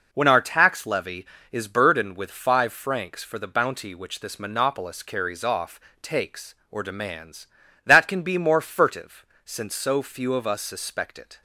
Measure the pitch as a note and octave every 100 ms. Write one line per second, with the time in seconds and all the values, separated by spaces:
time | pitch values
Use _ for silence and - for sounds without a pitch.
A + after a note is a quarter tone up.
0 | _ - C#3+ B2+ - D#3+ F3+ - A2 G2
1 | F2+ F2+ - - _ A#2+ G#2 A#2+ C#3+ D3+
2 | G2+ F#2 F#2+ - B2+ B2+ A#2+ - - C3
3 | F2+ - - A2 G2 A#2 B2 C3 G#2 F2
4 | F#2 - G2+ - G#2 A2+ C3 C3+ F2+ -
5 | - G#2 F2+ F2 A#2 G#2 E2 - - _
6 | - D3+ F#2+ - - _ _ G#2+ F#2+ G2
7 | G#2 D#2+ D#2+ - - _ _ _ - D3+
8 | - F#3+ E3+ F3+ E3 D#3+ - - E3 F2+
9 | E2 - _ _ - - G#2 - C3+ C#3
10 | C3 - B2+ B2+ A2+ G#2 - F#2+ - -
11 | F2 - - -